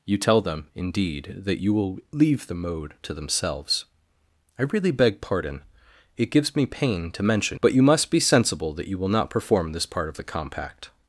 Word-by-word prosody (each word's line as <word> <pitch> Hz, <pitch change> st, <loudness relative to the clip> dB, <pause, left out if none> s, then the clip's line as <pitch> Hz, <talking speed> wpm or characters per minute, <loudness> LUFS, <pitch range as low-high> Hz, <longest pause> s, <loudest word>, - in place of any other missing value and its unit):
You 100 Hz, +1 st, 0 dB
tell 110 Hz, +1 st, +4 dB
them, 80 Hz, -6 st, -7 dB
indeed, 90 Hz, -5 st, -5 dB
that 95 Hz, -3 st, -1 dB
you 100 Hz, +3 st, +1 dB
will 95 Hz, -3 st, -1 dB
leave 150 Hz, -3 st, +2 dB
the -, -, -8 dB
mode 85 Hz, -3 st, -7 dB
to -, -, -7 dB
themselves. -, -, -1 dB, 0.7 s
I -, -, 0 dB
really 190 Hz, +6 st, +1 dB
beg 120 Hz, -7 st, +3 dB
pardon 70 Hz, -1 st, -4 dB, 0.6 s
it 115 Hz, -, -1 dB
gives 150 Hz, 0 st, +2 dB
me 145 Hz, -3 st, +3 dB
pain 110 Hz, -, -3 dB
to 100 Hz, -, -7 dB
mention 105 Hz, -1 st, +1 dB
but -, -, +5 dB
you 130 Hz, -, +6 dB
must 150 Hz, +3 st, +6 dB
be 165 Hz, -, +4 dB
sensible 110 Hz, -, +3 dB
that -, -, -9 dB
you 95 Hz, -1 st, -5 dB
will 95 Hz, +1 st, -3 dB
not 110 Hz, +2 st, +1 dB
perform 110 Hz, -8 st, 0 dB
this 85 Hz, +1 st, -2 dB
part 80 Hz, -4 st, -5 dB
of 75 Hz, -, -14 dB
the -, -, -11 dB
compact. -, -, -9 dB
100 Hz, 200 wpm, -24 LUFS, 85-130 Hz, 0.7 s, you